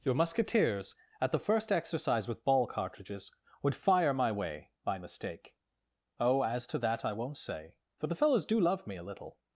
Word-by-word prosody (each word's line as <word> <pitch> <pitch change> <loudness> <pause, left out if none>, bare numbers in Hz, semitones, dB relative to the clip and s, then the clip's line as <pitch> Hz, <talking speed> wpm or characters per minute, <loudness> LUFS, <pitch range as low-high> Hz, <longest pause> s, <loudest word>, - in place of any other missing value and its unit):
"Your 130 -3 +2
musketeers, 165 - +2 0.2
at - - +1
the - - +2
first 220 +1 +1
exercise 160 - +1
with 115 -1 -5
ball 135 -2 +5
cartridges, 100 0 -6 0.3
would 140 -1 +1
fire 180 -7 +4
my 130 -3 +2
way, 80 -8 -5
by - - -1
mistake." - - -7 0.6
"Oh, 125 +3 +4
as 120 0 +1
to - - -2
that 115 +1 0
I - - 0
won't 120 +7 -5
say; 80 -7 -4 0.2
for 155 - -3
the 170 - -2
fellows 260 - +4
do 225 +1 +2
love 180 - +2
me 100 - -6
a 85 - -9
little." 100 +2 -11
130 Hz, 190 wpm, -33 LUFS, 105-170 Hz, 0.6 s, ball